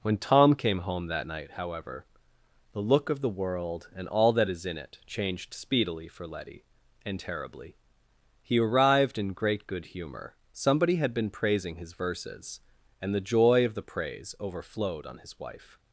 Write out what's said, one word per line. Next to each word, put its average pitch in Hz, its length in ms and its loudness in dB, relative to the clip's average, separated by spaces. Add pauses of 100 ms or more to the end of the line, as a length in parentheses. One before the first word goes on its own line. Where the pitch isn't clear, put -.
When 107 160 0
Tom 143 380 8
came 104 240 0
home 90 280 -4
that 80 200 -4
night, 78 320 -10
however, 82 480 -8 (680)
the 104 60 -6
look 131 300 2
of 139 100 -2
the 131 100 -2
world 90 640 -4
and 92 140 -8
all 113 240 6
that 113 180 2
is 85 140 -6
in 85 140 -6
it - 280 -16
changed 95 480 -6
speedily 85 540 -2
for 87 180 -12
Letty, 76 380 -12 (400)
and 98 160 -6
terribly. 71 560 -10 (680)
He 120 160 4
arrived 131 580 4
in 101 140 -4
great 107 340 -2
good 90 200 -6
humor 76 480 -10 (180)
somebody 156 440 2
had 139 180 0
been 110 160 0
praising 98 460 0
his 85 180 -12
verses, - 680 -8 (420)
and 98 120 -2
the 101 60 2
joy 117 440 6
of 113 100 -2
the 104 80 -6
praise - 580 -8
overflowed 90 640 -6
on 65 140 -14
his - 200 -20
wife. - 400 -14 (140)